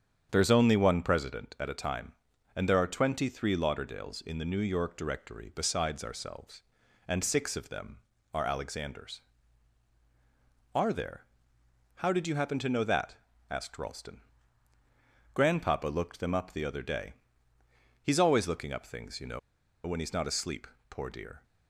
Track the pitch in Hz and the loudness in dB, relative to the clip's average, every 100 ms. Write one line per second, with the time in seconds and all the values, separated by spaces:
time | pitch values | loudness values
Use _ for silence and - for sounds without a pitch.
0 | _ _ _ 98 95 117 117 107 98 87 | _ _ _ 4 6 8 8 8 6 4
1 | - 85 67 62 - - 69 69 78 64 | 4 2 0 -8 -12 -8 -6 -4 -4 -6
2 | 62 _ _ _ _ - 92 95 90 - | -10 _ _ _ _ -2 4 4 4 2
3 | 135 131 131 - 107 90 80 71 65 52 | 0 2 -4 0 0 2 2 0 -6 -8
4 | 50 - - 80 80 98 104 90 85 - | -10 -12 -8 -6 -2 -2 0 0 -2 -4
5 | 78 67 - 57 55 - - 90 80 76 | -4 -4 -8 -14 -12 -4 -2 0 -2 -2
6 | 57 - - 50 - - _ _ _ _ | -8 -10 -10 -12 -16 -20 _ _ _ _
7 | - 90 - 147 - - - 50 50 57 | -2 0 2 0 0 -8 -6 -10 -10 -18
8 | _ _ _ 80 67 69 69 80 73 64 | _ _ _ -2 0 -2 -4 -6 -8 -10
9 | - - _ _ _ _ _ _ _ _ | -14 -16 _ _ _ _ _ _ _ _
10 | _ _ _ _ _ _ _ 143 214 131 | _ _ _ _ _ _ _ 0 0 0
11 | 50 50 _ _ _ _ _ _ _ - | -6 -10 _ _ _ _ _ _ _ -4
12 | 180 180 170 147 143 139 131 120 110 82 | 0 0 0 -2 0 0 0 2 4 2
13 | - - _ _ _ 67 - - 60 - | 0 -12 _ _ _ -8 -8 -8 -8 -8
14 | - - _ _ _ _ _ _ _ _ | -16 -16 _ _ _ _ _ _ _ _
15 | _ _ _ - 147 170 - 73 76 78 | _ _ _ 2 4 4 0 0 0 -2
16 | 87 - 87 90 90 78 73 71 64 65 | -4 -4 -2 -2 -2 -4 -4 -4 -4 -6
17 | 50 - _ _ _ _ _ _ _ _ | -6 -16 _ _ _ _ _ _ _ _
18 | - 143 180 131 87 80 73 64 - 60 | 0 4 6 6 4 -4 -4 -8 -8 -12
19 | 58 - 65 60 _ _ _ _ 87 85 | -12 -12 -8 -10 _ _ _ _ -4 -2
20 | 78 90 71 - - 67 - _ _ - | -2 -2 -2 -2 -4 -6 -10 _ _ -8
21 | 64 57 50 - _ _ | -8 -8 -14 -16 _ _